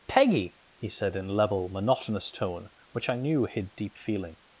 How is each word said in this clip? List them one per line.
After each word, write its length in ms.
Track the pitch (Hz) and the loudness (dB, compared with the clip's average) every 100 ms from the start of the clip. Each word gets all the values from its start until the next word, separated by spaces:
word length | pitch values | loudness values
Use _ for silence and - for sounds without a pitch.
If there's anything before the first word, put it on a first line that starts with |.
| - | 4
"Peggy!" 500 | 254 277 156 90 _ _ _ | 6 6 4 0 _ _ _
he 100 | 104 | -8
said 280 | - 98 | -2 -2
in 120 | 95 95 | -2 -2
level, 420 | 101 107 98 90 | 2 2 2 -2
monotonous 640 | 95 107 131 - 104 - | -2 0 0 0 -4 -4
tone 380 | - 98 87 95 _ _ | -4 -4 -4 -12 _ _
which 160 | 120 - | -6 -4
I 80 | |
knew 300 | 123 135 156 | -2 0 2
hid 300 | 107 113 95 | 0 -2 -6
deep 220 | - 104 - | -8 -8 -6
feeling. 400 | - 104 87 80 _ _ | -4 -4 -4 -14 _ _